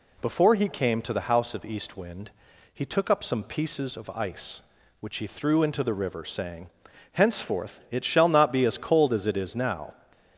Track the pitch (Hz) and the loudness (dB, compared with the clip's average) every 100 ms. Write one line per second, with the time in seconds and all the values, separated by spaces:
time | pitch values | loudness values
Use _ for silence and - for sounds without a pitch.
0 | _ _ 120 - 185 220 208 - 127 117 | _ _ -6 4 4 6 0 0 0 0
1 | 110 101 - 120 117 101 - 107 - - | -2 -4 2 2 2 -8 -8 -8 -8 -12
2 | 87 87 101 _ _ _ _ - - - | -12 -12 -14 _ _ _ _ -10 -2 -2
3 | 190 202 - 117 101 - 156 - 135 - | 2 0 0 -4 -4 -4 -4 -4 -8 -8
4 | 107 95 101 82 - - _ _ _ _ | -10 -6 -6 -6 -12 -12 _ _ _ _
5 | 110 - 107 - 147 156 156 147 120 98 | -10 -8 -10 -4 0 2 2 0 -2 -2
6 | 95 82 78 - 90 85 90 _ - - | -2 -4 -8 -6 -6 -10 -16 _ -20 -20
7 | - - 220 - - 95 90 - - 123 | -10 2 2 2 -4 -4 -4 -14 -8 -6
8 | - 165 170 151 147 131 123 - - 165 | 2 4 6 6 6 4 2 0 2 4
9 | 143 110 104 98 92 117 127 85 69 - | 4 4 0 0 -2 -2 -4 -4 -8 -16
10 | _ _ _ | _ _ _